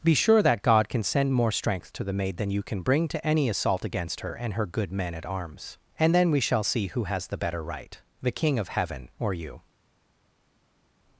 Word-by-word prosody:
Be 165 -1 +5
sure 220 +7 +7
that 115 - +3
God 110 -2 +5
can 120 -4 -1
send 140 +7 +2
more 120 -3 +3
strength 100 -4 -2
to - - -5
the 95 - -4
Maid 95 -2 -2
than 100 +1 -2
you 100 +1 -1
can 100 -2 -5
bring 145 - +2
to 160 0 -5
any 155 -3 +3
assault 105 - 0
against 85 -2 -4
her - - -5
and 115 -4 -5
her 110 -1 0
good 100 0 -4
men 95 -3 -3
at 80 -1 -9
arms; 90 -5 -7 0.2
and 160 +1 +5
then 180 -1 +5
we 145 - +3
shall 120 -3 +2
see 105 -1 0
who 85 - -3
has - - -4
the - - -6
better 85 -1 -3
right, 80 -4 -9 0.2
the 125 - 0
King 145 0 0
of 100 - -4
Heaven, 65 -2 -4
or 100 - -1
you. 85 -4 -9
105 Hz, 225 wpm, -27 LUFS, 90-135 Hz, 0.2 s, sure